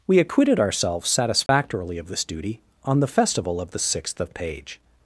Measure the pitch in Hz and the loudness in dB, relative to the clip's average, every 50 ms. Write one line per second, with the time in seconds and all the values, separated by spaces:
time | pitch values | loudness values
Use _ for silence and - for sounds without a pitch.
0 | _ - 190 185 160 - - - 285 285 254 - 107 98 - - - 90 87 87 | _ 4 4 4 4 4 2 4 4 4 4 4 2 0 0 0 -2 -2 -2 -2
1 | - - - - 123 113 120 - - - 135 139 139 - - 98 90 87 87 85 | -2 -2 0 0 0 0 0 0 2 4 2 2 2 -2 -6 -6 -6 -6 -8 -8
2 | 82 85 92 - - - 87 78 78 101 113 - _ _ _ _ - 135 135 143 | -8 -8 -8 -8 -6 -6 -6 -6 -6 -6 -8 -8 _ _ _ _ -2 2 2 2
3 | 143 135 - - 226 - - - 87 90 87 87 90 85 - 82 - - - 87 | 2 4 2 2 2 2 0 -2 -2 -2 -4 -4 -6 -6 -6 -4 -4 -2 -4 -4
4 | - - - - 90 - - - 85 82 73 - - - - _ _ _ _ _ | -6 -8 -6 -6 -6 -6 -6 -8 -8 -8 -8 -10 -12 -16 -18 _ _ _ _ _
5 | _ | _